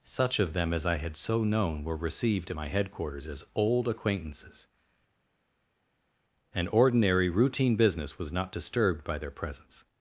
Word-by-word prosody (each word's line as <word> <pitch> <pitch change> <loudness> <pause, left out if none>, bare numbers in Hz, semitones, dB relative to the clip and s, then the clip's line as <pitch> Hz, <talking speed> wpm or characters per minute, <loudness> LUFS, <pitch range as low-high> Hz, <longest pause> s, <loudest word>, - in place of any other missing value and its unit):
Such 130 -2 0
of 90 -6 +1
them 85 -2 0
as 80 -3 -2
I 85 -1 +2
had 75 +1 -6
so 115 +8 +1
known 105 -9 0
were 80 +1 -4
received 90 +4 -1
at 90 - -6
my 75 -1 -6
headquarters 75 -6 -4
as 75 -3 -9
old 120 +3 +2
acquaintances, 100 -9 -4 1.9
and 90 0 -2
ordinary 110 -6 +5
routine 125 +4 +3
business 90 -10 +2
was 75 - -6
not 95 +1 -3
disturbed 95 - 0
by - - -4
their - - -8
presence. - - -10
95 Hz, 155 wpm, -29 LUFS, 80-110 Hz, 1.9 s, ordinary